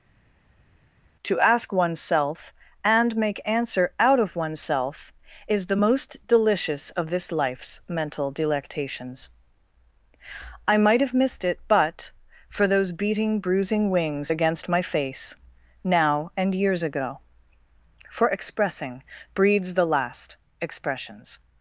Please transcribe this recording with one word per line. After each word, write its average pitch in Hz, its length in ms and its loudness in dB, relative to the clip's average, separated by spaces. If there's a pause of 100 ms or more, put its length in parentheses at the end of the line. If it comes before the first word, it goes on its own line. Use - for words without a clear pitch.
(1200)
To - 180 -2
ask 226 320 2
oneself 165 800 0 (320)
and 226 320 2
make 214 280 -2
answer 214 540 0
out 254 220 4
of 190 160 -2
oneself 151 760 -2 (360)
is 196 200 -2
the 196 140 0
most 226 460 0
delicious 214 640 2
of 160 220 -4
this 180 200 -2
life's 135 560 -2
mental 151 440 -4
delectations. 139 960 -6 (1400)
I 214 100 4
might 214 240 6
have 247 120 0
missed 254 300 2
it 180 240 -2
but 170 420 2 (400)
for 208 160 0
those 190 280 2
beating 214 460 -2
bruising 196 520 0
wings 156 400 0
against 165 400 0
my 180 120 2
face, - 540 -2 (480)
now 160 540 2
and 190 160 0
years 190 280 0
ago: 143 380 -4 (880)
for 233 200 0
expressing 165 720 -4 (300)
breeds 190 400 2
the 180 120 4
last 139 520 -2 (240)
Expressions. - 800 -8 (200)